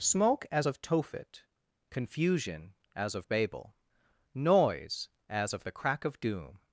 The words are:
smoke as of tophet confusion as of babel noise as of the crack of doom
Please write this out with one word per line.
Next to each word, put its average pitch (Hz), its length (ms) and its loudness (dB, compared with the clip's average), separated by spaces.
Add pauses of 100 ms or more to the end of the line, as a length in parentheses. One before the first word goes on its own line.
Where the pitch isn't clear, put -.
smoke 220 460 4
as 151 180 2
of 139 160 0
tophet - 600 -2 (460)
confusion 123 880 -2 (220)
as 104 180 -2
of 95 140 -8
babel 107 480 -2 (580)
noise 135 760 2 (200)
as 104 260 -2
of 98 80 -8
the 95 80 -6
crack - 340 -4
of 147 160 -4
doom 95 380 -4 (140)